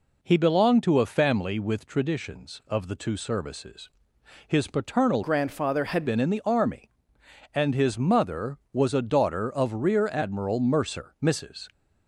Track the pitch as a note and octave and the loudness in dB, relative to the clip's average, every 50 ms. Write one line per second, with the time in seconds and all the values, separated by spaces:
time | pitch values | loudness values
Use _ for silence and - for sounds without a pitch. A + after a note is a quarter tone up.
0 | _ _ _ _ _ - F3 E3 D#3+ E3 D#3+ F3+ G#3 A#3+ B3 A#3 - F#3 D3+ C3 | _ _ _ _ _ 0 2 4 4 2 4 4 4 6 4 4 4 4 4 4
1 | A#2 - - - D3+ D3 B2 G#2 F2 F#2 G2+ G#2+ G2+ G#2 A2 G#2 - _ - D3 | 2 2 2 2 2 4 2 0 0 -2 -4 -2 -2 -2 -2 -4 -4 _ -4 -2
2 | - D#3 E3 C3 - - C#2 B1 - - - - _ _ G#2+ A2 F#2 F2 G#2 - | -2 -2 -4 -4 -6 -12 -14 -16 -16 -18 -18 -18 _ _ -4 -4 -4 -4 -8 -6
3 | - A#2 G#2+ F#2+ - - A#2 G2+ D#2 C#2+ - - - - - - - - _ _ | -4 -6 -4 -4 -4 -4 -4 -4 -4 -8 -12 -12 -16 -18 -18 -20 -20 -20 _ _
4 | _ _ _ _ _ - - - - _ - D3+ C3 - - D3 B2+ - - A#3+ | _ _ _ _ _ -20 -20 -20 -6 _ 0 0 0 0 -4 -4 -4 0 0 2
5 | C4 B3+ D#3+ A2+ F#2+ D#3 D#3 C#3+ C#3 C#3+ - - D3+ C3+ C#3 D3 C#3+ - - F3 | 2 4 2 0 0 0 0 0 0 -2 -4 -4 -2 0 0 0 -2 0 -2 -2
6 | D#3 C3 A2 A2+ B2+ D#3+ G3+ G#3+ - G#3 A#3 A#3 G3+ A#2 - - - _ _ _ | -2 0 0 0 0 0 -2 -2 -2 0 0 2 0 0 -2 -6 -16 _ _ _
7 | _ _ _ _ _ - - - - _ _ C#3+ D3 D3 C#3 C3+ C3+ C3 A2 A2 | _ _ _ _ _ -20 -20 -20 -20 _ _ 0 0 0 2 2 2 2 2 0
8 | C3 E3+ A#3 A#3 D#3+ F2+ D#2+ D#2+ G2+ C3 C#3+ _ _ _ - B2 C#3 B2+ C#3+ C3+ | 2 2 4 2 2 0 -4 -6 -6 -8 -10 _ _ _ 0 0 0 2 2 -2
9 | B2 A2 D3+ C#3+ A2+ F2 D#2+ F#2 G#2+ B2+ - C#3 C3 A#2+ A2 A2 B2+ F#3 A3 G#3+ | -2 2 2 2 2 2 0 -2 -4 -4 -2 -2 -2 -2 -2 -2 -2 0 0 0
10 | G#3 G#3+ - C#3+ D3+ G2 G2 G2+ G2 G2 A2 B2 B2 A#2+ C#3+ D#3 C3 - - - | 0 -2 -2 -4 -4 -4 -4 -4 -2 -2 0 0 2 2 2 2 0 -2 -6 -12
11 | - - _ _ C3+ D#3+ D#3 - - - - - - - _ _ _ _ _ _ | -14 -16 _ _ 0 0 0 -2 -8 -16 -18 -20 -20 -20 _ _ _ _ _ _
12 | _ | _